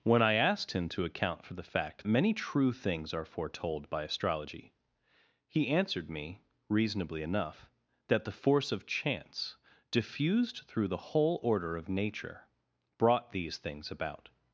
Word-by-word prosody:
When 115 +1 +7
I 110 -1 +7
asked 190 - +4
him 90 -3 -1
to - - -2
account - - -2
for - - -12
the - - -9
fact - - -3
many 130 - +5
true 140 - +2
things 85 - -3
are 80 -1 -3
foretold 75 -1 -5
by 75 - -2
astrology, 75 -1 -3 0.7
he 155 -2 +1
answered 185 - +1
me, 80 +5 -8 0.3
reasonably 105 -7 +1
enough, 85 0 -3 0.4
that - - +3
the - - -4
force 140 0 +3
of 100 - -4
chance, - - -2 0.3
diffused 160 - +1
through 110 -3 0
the 90 -2 -2
whole 155 - +2
order 95 -8 +1
of 80 - -9
nature, 100 +2 -4 0.5
brought 120 +1 +4
these 90 -6 -4
things 75 +1 -8
about. - - -6
105 Hz, 155 wpm, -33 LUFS, 80-135 Hz, 0.7 s, When